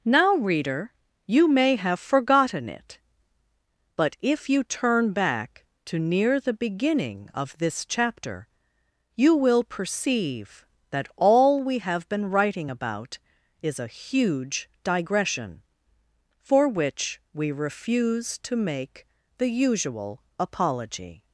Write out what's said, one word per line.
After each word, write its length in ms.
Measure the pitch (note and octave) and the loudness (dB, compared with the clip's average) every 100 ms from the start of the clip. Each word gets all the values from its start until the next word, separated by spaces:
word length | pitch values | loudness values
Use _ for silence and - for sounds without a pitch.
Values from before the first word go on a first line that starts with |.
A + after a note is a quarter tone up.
Now, 300 | A3+ C#4 F#4 | 4 4 6
reader, 600 | F#4+ G3+ D#3+ C#3 C3+ G#3+ _ _ _ - | 4 2 0 0 -4 -8 _ _ _ 0
you 200 | B3 E4+ | 4 6
may 280 | C4 C4 | 6 4
have 240 | B3 F#3 F3+ | 2 0 -2
forgotten 680 | - C4+ A#3 C#4 C4 D#3+ A#2 | 2 0 4 4 4 -2 -8
it, 300 | C#2 _ - _ _ _ _ _ _ _ _ _ | -12 _ -20 _ _ _ _ _ _ _ _ _
but 200 | - D3+ - | -2 -2 0
if 300 | A#3+ D4+ - | -2 -2 0
you 140 | C#4 | 0
turn 500 | - - A#3+ A#3 A#3 | 0 -2 0 2 0
back 520 | F#3+ F3+ A#2 G#2+ _ _ _ | 0 0 -2 -6 _ _ _
to 140 | - E3 | -6 -4
near 400 | D#3+ F3+ A3 C#4 | 0 0 2 0
the 160 | C4 | -2
beginning 760 | A3 A#3 F#3+ C#4 D4+ C3 G2 G2+ | -4 -6 -2 0 0 -2 -8 -10
of 200 | - C#3 - | -8 -8 -4
this 260 | E3 - | -4 -4
chapter, 640 | - - A#3+ - B2+ F#2 G#2+ _ _ _ _ _ _ | -6 -2 -2 -4 -10 -10 -14 _ _ _ _ _ _
you 200 | - C#4+ | 2 4
will 280 | D#4 C4 A#3+ | 6 4 2
perceive 1000 | A#3+ - F#3 - C#4+ B3 D#3+ A#2+ G2+ - _ _ _ | 0 -8 -8 -4 -2 0 -2 -6 -12 -18 _ _ _
that 180 | C#3 C3+ - | -6 -6 2
all 440 | F#3+ A#3 C4+ C#4+ | 6 8 6 4
we 160 | C4 B3+ | 0 -4
have 320 | G3 F3 - | -2 -4 -4
been 220 | G#3 G3+ | -4 0
writing 400 | G3 G#3 F#3+ D3 | 2 0 -2 -8
about 480 | B2 A#2+ G#2 A#2 - _ _ _ _ | -6 -6 -6 -10 -18 _ _ _ _
is 160 | D#3 C#3 | -8 -6
a 160 | A#2 | -12
huge 760 | - - C4 A#3 C#3 C3+ - - _ | -12 -4 0 0 -2 -6 -10 -12 _
digression, 800 | - F3+ E3+ G#3 G3 - G#2 E2 _ _ _ _ _ _ _ _ | -2 -2 0 -2 0 -4 -10 -14 _ _ _ _ _ _ _ _
for 280 | - C4+ C#4+ | 2 2 4
which 500 | F#3+ C#3+ - - - _ | 0 -4 -4 -10 -10 _
we 180 | D3+ D3+ | -6 -6
refuse 840 | C#3 D3 - - A#3+ A#3 A#3 A#3 - | -4 -8 -8 -4 0 0 -2 -6 -12
to 180 | - A#3+ | -6 -4
make 500 | G3 C#3 C3 - _ _ _ _ | -2 -4 -8 -14 _ _ _ _
the 120 | B3+ | -4
usual 720 | A#3 C4+ A3 C#3+ A2+ G2+ G#2 _ - | 0 0 0 -2 -6 -10 -10 _ -8
apology. 840 | F#3 - F3 B2+ A2+ - F2+ E2 _ | -6 -2 -2 -2 -8 -12 -14 -16 _